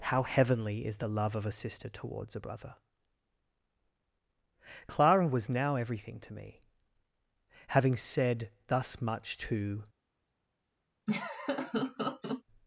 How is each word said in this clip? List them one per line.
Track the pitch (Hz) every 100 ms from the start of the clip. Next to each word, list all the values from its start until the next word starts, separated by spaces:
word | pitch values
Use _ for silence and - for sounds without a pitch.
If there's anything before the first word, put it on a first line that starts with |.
How | - 127
heavenly | 127 - 123 120 107 107
is | 117 104
the | 110
love | 107 107 107
of | 104
a |
sister | - 110 - 107
towards | - 117 104 - 107
a |
brother! | 104 107 - - _ _ _ _ _ _ _ _ _ _ _ _ _ _ _ _ _ _ - - -
Clara | - 151 190 170
was | 127 107
now | 123 143 135
everything | 117 110 - 95
to | -
me. | 101 101 - _ _ _ _ _ _ _ _ _ - -
Having | 139 131 127
said | - - 127 117 110 _ -
thus | 131 127 -
much | 117 110 - -
to | - 110 101 104 107 _ _ _ _ _ _ _ _ _ _ _ - 208 - - - 269 262 220 262 - - - - 262 _ -